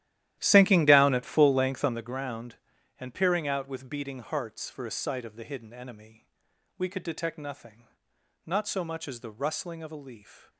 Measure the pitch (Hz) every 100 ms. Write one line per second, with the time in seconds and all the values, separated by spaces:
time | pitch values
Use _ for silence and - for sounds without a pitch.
0 | _ _ _ _ - 202 190 185 147 143
1 | 143 127 - - 147 131 131 135 135 117
2 | 113 131 135 113 120 - _ _ _ _
3 | 127 - 185 175 147 139 135 131 127 147
4 | 139 131 113 151 117 - - - 120 -
5 | 156 131 113 107 120 135 113 123 127 107
6 | 110 113 _ _ _ _ _ _ 185 185
7 | 160 160 165 156 147 - 113 110 120 _
8 | _ _ _ _ - 190 208 190 165 160
9 | - 120 113 107 143 - 180 165 156 151
10 | 135 113 101 - -